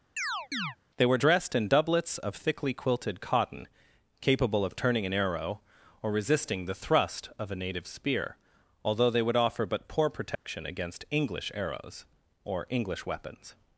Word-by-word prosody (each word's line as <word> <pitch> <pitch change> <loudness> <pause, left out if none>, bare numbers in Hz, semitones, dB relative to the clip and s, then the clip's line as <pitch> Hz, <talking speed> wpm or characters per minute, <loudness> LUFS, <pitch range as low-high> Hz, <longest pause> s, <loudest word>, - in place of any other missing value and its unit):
They 125 - +7
were 130 +1 +5
dressed 160 +7 +5
in 110 -4 +2
doublets 165 +6 +4
of - - -5
thickly 145 -4 -1
quilted 120 -7 -2
cotton, - - 0 0.5
capable 125 -7 +3
of 90 - -5
turning 120 -5 +2
an 95 - -2
arrow 95 -4 -1 0.4
or 110 - -2
resisting 105 -3 +1
the 95 +1 -4
thrust 95 - +2
of 105 -2 -6
a - - -3
native 95 -2 -4
spear; - - -2 0.5
although 120 +3 +4
they 120 0 +3
would 120 +1 +2
offer 115 -1 +3
but 90 - -4
poor 155 -1 +2
protection - - -7
against 90 +1 -6
English 150 -2 0
arrows, - - -6 0.4
or - - -4
English 120 -7 -2
weapons. - - -8
120 Hz, 150 wpm, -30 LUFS, 100-135 Hz, 0.5 s, They